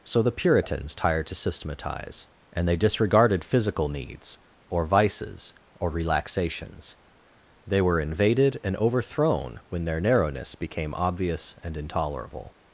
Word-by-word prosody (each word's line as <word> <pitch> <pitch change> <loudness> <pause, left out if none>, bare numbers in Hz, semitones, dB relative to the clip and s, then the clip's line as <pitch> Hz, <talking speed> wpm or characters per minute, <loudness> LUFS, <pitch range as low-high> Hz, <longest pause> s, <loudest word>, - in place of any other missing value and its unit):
So - - +3
the - - +3
Puritans 75 - +2
tired 80 -2 +1
to - - -5
systematize, - - -4 0.2
and 85 0 -1
they 85 - +3
disregarded 105 0 +5
physical 105 - +1
needs, 70 -1 -8 0.3
or 85 -1 0
vices, 100 +4 +1 0.3
or 90 - -1
relaxations: 80 0 -2 0.7
they 100 0 +3
were 90 -3 +3
invaded 105 - +3
and 95 -2 -1
overthrown 115 - +1
when 85 -1 -5
their 80 -1 -2
narrowness 85 - +1
became 75 -2 -6
obvious 90 -2 -2
and 80 -2 -8
intolerable. 75 0 -6
85 Hz, 125 wpm, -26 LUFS, 80-105 Hz, 0.7 s, disregarded